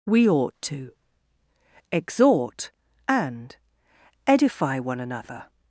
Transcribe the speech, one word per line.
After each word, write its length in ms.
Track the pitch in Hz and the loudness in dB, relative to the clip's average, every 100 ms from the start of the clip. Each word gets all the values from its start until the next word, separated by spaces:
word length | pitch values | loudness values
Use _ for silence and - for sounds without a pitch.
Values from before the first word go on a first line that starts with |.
We 220 | - 226 226 | 2 2 4
ought 320 | 151 123 _ | 2 0 _
to" 280 | - 139 127 _ _ _ _ _ _ _ _ _ _ | -12 -10 -12 _ _ _ _ _ _ _ _ _ _
exhort" 800 | 170 165 - 277 180 120 - - _ _ _ - | -6 -6 4 4 4 -2 -10 -16 _ _ _ -2
and" 480 | 262 143 120 120 - _ _ _ _ _ _ | -2 -2 -8 -16 -20 _ _ _ _ _ _
edify 540 | - 269 277 - 147 131 | 2 4 4 0 -2 -2
one 200 | 127 127 | -4 -6
another." 520 | 123 120 - 127 - _ _ | -8 -10 -12 -18 -18 _ _